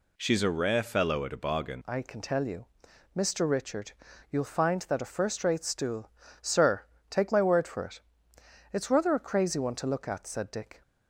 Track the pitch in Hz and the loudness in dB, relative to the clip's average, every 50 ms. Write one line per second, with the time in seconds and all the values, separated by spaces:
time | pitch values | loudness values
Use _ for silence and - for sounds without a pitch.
0 | _ _ _ _ - - 117 98 101 95 85 80 85 95 113 120 107 - - 104 | _ _ _ _ 0 0 2 4 4 2 2 2 2 2 2 0 0 0 2 2
1 | 90 82 78 73 69 65 71 73 - 73 78 80 73 69 65 64 - - 117 131 | 2 4 2 0 -2 -4 -6 -4 -2 -2 -2 -2 -2 -6 -10 -10 -8 -8 -6 -6
2 | 127 - - 110 - - 135 139 139 120 90 85 - _ _ _ - _ - - | -8 -8 -12 -14 -6 -4 -2 -2 -2 -2 -6 -8 -10 _ _ _ -20 _ -20 -20
3 | _ _ _ 175 196 - - - 175 151 139 131 - - - 107 101 - - _ | _ _ _ -2 -2 -2 0 0 0 2 2 0 -2 -6 -10 -10 -10 -10 -16 _
4 | - - - - - _ - 143 143 - - - 160 165 180 185 - - 147 123 | -20 -20 -20 -20 -14 _ -2 -2 -2 -2 0 2 2 2 2 0 0 -2 -2 -2
5 | 123 - - - 185 214 - - - 180 165 160 - - - - 143 123 117 110 | -2 -6 -2 -2 -2 -2 -2 0 0 0 0 0 -2 -6 -4 -4 -4 -4 -4 -6
6 | 110 - _ _ - - - _ - - - 180 160 127 101 - - _ _ _ | -8 -12 _ _ -20 -20 -20 _ -6 0 4 6 6 6 4 2 -6 _ _ _
7 | _ _ - 196 196 196 226 208 196 185 180 170 165 - - - 92 90 - - | _ _ 0 0 0 4 4 4 6 6 4 4 2 0 -6 -8 -8 -8 -12 -18
8 | _ _ _ _ _ _ _ - - - - - - - - 202 - - 254 294 | _ _ _ _ _ _ _ -20 -20 -20 -20 -20 -18 -6 -6 -6 0 2 2 2
9 | 330 359 311 254 - - - 196 190 180 - 151 131 123 123 - - 131 135 131 | 4 2 0 0 0 0 2 2 2 2 0 0 -2 -2 -2 -2 -2 -2 -2 -2
10 | - 117 101 92 - - - 113 104 98 - 110 107 _ - - _ _ _ _ | -4 -6 -6 -6 -6 -6 -6 -6 -6 -4 -8 -10 -10 _ -18 -20 _ _ _ _
11 | _ | _